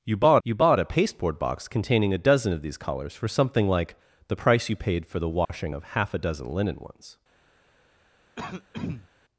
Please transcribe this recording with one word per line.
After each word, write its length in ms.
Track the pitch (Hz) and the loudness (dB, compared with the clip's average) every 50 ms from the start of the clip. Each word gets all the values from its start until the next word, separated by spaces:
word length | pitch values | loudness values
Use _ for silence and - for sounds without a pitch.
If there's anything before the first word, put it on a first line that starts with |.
| _ | _
You 140 | - 107 | -4 0
bought 260 | 95 - 156 156 120 | 4 6 6 6 6
you 140 | - 117 113 | 4 0 0
bought 240 | 107 156 170 143 95 | 2 4 4 4 4
a 60 | 82 | 2
pasteboard 540 | - - 160 202 - - - 90 82 76 - | 0 0 0 0 0 -2 -2 -2 -2 -2 -2
box 280 | 71 62 65 - - | -4 -4 -4 -6 -10
containing 460 | - - 117 101 - 123 110 104 98 95 | -6 -4 -4 0 2 2 2 4 2 0
a 60 | 90 | 2
dozen 340 | - 135 143 139 117 104 87 | 4 4 4 4 2 -2 -4
of 80 | 78 | -2
these 160 | 73 76 69 | -4 -8 -10
collars 380 | - - - 69 65 71 73 - | -8 -8 -6 -6 -6 -8 -10 -10
for 120 | - - | -8 -8
something 400 | 107 - - 139 123 - 117 104 | -4 0 0 0 2 2 2 2
like 280 | 98 92 87 85 - - _ _ _ _ _ _ | 2 2 0 0 -4 -8 _ _ _ _ _ _
the 80 | - 104 | -8 -8
price 340 | - - 131 117 117 - - | 0 4 4 4 4 2 -4
you 60 | 110 | -6
paid 320 | - - 104 87 85 80 | -4 -2 -2 -2 -2 -2
for 120 | _ - 87 | _ -6 -4
the 100 | 82 82 | -4 -2
washing 460 | 80 87 85 - - - - 78 71 | 0 -2 -2 -2 -4 -8 -6 -6 -6
of 120 | 71 - - - | -8 -10 -6 -2
half 180 | 110 101 - - | -2 -2 -2 -4
a 60 | 85 | -4
dozen 340 | 78 87 80 73 64 60 73 | -4 -4 -4 -4 -8 -6 -4
linen 260 | 92 104 98 76 - | -2 -2 -2 -4 -6
ones. 400 | - - - _ - - - _ _ _ _ _ _ _ _ _ _ _ _ _ _ _ _ _ _ _ _ _ _ _ _ - - - 185 180 _ _ _ - - 175 143 110 95 _ _ _ _ _ _ | -12 -20 -20 _ -20 -20 -20 _ _ _ _ _ _ _ _ _ _ _ _ _ _ _ _ _ _ _ _ _ _ _ _ -14 -12 -12 -14 -14 _ _ _ -8 -8 -8 -8 -10 -14 _ _ _ _ _ _